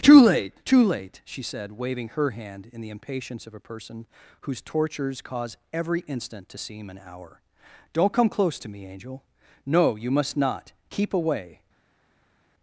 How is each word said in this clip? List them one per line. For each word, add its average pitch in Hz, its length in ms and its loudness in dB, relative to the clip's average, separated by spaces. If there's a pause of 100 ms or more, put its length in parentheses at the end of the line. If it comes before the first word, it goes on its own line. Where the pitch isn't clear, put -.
"Too 294 180 12
late, 143 460 4
too 254 180 6
late!" 110 420 -2
she - 180 -12
said, 104 300 -8
waving 120 360 -6
her 147 220 -2
hand 101 420 -12
in 117 80 -10
the 110 80 -10
impatience 127 560 -10
of 104 80 -16
a 107 60 -16
person 113 480 -14 (340)
whose 135 180 -6
tortures 147 640 -4
cause 120 360 -8 (140)
every 170 360 -4
instant 117 420 -10
to - 80 -16
seem 104 340 -12
an 95 80 -14
hour. 90 440 -18 (500)
"Don't 185 220 2
come 233 160 4
close 185 300 0
to - 100 -12
me, 101 160 -12
Angel! 107 400 -12 (400)
No, 143 320 2
you 113 120 -6
must 139 280 -2
not. 127 340 -4 (180)
Keep - 240 -4
away." 131 500 -4 (1000)